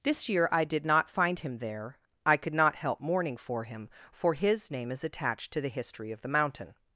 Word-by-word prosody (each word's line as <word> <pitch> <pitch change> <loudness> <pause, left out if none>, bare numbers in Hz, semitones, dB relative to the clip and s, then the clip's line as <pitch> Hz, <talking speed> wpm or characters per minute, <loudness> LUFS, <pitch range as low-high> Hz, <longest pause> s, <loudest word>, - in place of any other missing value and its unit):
This 295 0 +2
year 175 -7 +3
I 165 -1 +4
did 155 0 -2
not 155 0 +5
find 180 -1 +2
him 130 -7 -7
there; 110 +2 -8 0.3
I 155 0 +7
could 160 +2 -6
not 155 -1 +5
help - - -3
mourning 165 -4 -1
for 115 -1 -5
him, 110 -2 -12 0.2
for 170 -2 +1
his 205 +4 +1
name 125 -3 -6
is 130 +3 -6
attached 160 - -3
to 155 - -1
the 140 - -3
history 115 -3 -6
of 110 0 -10
the - - -9
mountain. 150 0 0
150 Hz, 225 wpm, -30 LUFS, 125-165 Hz, 0.3 s, I